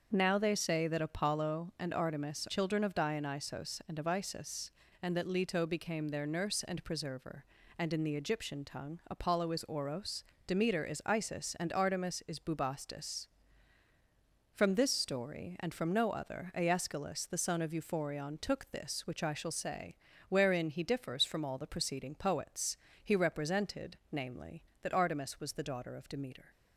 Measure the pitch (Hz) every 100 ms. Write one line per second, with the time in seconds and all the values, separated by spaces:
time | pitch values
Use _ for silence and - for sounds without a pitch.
0 | _ 196 190 202 208 208 - 160 165 160
1 | 156 - 147 156 156 156 170 - 175 -
2 | 165 151 147 147 - - 190 208 208 180
3 | 151 151 147 139 - 90 147 - - 156
4 | 156 190 - - - - - _ - _
5 | 180 175 175 185 185 175 165 170 - 160
6 | 151 147 147 160 208 - - 165 - 156
7 | 147 131 - - - - - - 170 160
8 | 156 147 143 - - 143 139 127 139 170
9 | - - - 175 170 165 - 151 143 165
10 | - - - _ - 180 233 175 - 151
11 | - 220 - - - - 170 - 190 190
12 | 180 - - 151 - 151 135 135 - -
13 | - - - _ _ - _ _ _ _
14 | _ _ _ _ _ - 196 190 269 -
15 | - 131 120 - - 180 170 - 165 202
16 | 226 - - - 180 - 170 180 - 151
17 | 147 - - 160 - 170 160 165 - 165
18 | 147 143 143 156 - 269 - - - -
19 | - 160 160 147 165 - 165 143 87 -
20 | - - - 190 196 180 160 147 160 247
21 | - 127 - 165 147 131 151 - - 135
22 | 131 151 196 156 - - - - - -
23 | - 202 170 - 151 190 202 - - -
24 | _ 151 127 120 80 160 - _ 185 185
25 | 175 151 139 - 147 - 151 123 123 127
26 | - 139 135 - - _ _